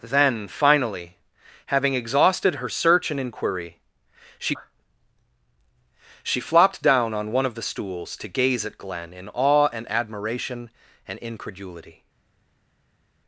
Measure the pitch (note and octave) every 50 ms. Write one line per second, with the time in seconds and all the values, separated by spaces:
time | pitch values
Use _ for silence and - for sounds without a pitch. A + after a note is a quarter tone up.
0 | - A2+ B2 C#3+ C#3+ C3+ A#2+ A2 G#2 G2 - - D3+ C#3+ D3 D3 C3 A2+ G2 F2+
1 | F2 F2 - _ _ _ _ _ _ - - - _ - C#3 C3+ B2+ C3+ C3+ B2+
2 | A#2 A#2 C3 C#3+ D#3 F#3 F#3 - - F#3 D3+ B2+ B2+ A#2 - - - E3 F3 F3+
3 | - - D3+ C#3 C3 B2 A2 - - G#2+ F#2+ F2+ E2+ E2+ - _ _ _ _ _
4 | _ _ _ _ - - - _ - - - - - _ _ _ _ _ _ _
5 | _ _ _ _ _ _ _ _ _ _ _ _ _ _ _ _ _ _ _ _
6 | _ - - - _ - - B2+ - - D#3+ E3 F#3 F#3+ - - C#3+ D3 C3+ B2+
7 | A#2+ A2+ A2 G#2+ G#2 G#2+ A2 C3 C3+ B2+ A2 A#2 A2 - - - G#2+ G2 F#2 F2
8 | E2+ - - - - G2 - B2+ B2+ C3+ B2+ A2+ G#2 G#2+ - - - F#2+ F#2 E2+
9 | E2+ E2 F2+ F#2 F#2+ G2+ - - C3 C#3+ D3 D3 D3 - - A2+ A#2 - - A#2
10 | A#2+ G#2+ A2 G#2 G2+ A2 B2 A#2+ - - B2 A#2+ A#2+ A#2 _ _ _ _ _ _
11 | _ - F#2+ - - A#2 A#2 G2+ - A2+ F#2+ F2 G2 F#2 F2 E2+ D#2 E2 - _
12 | _ _ _ _ _ _ _ _ _ _ _ _ _ _ _ _ _ _ _ _
13 | _ _ _ _ _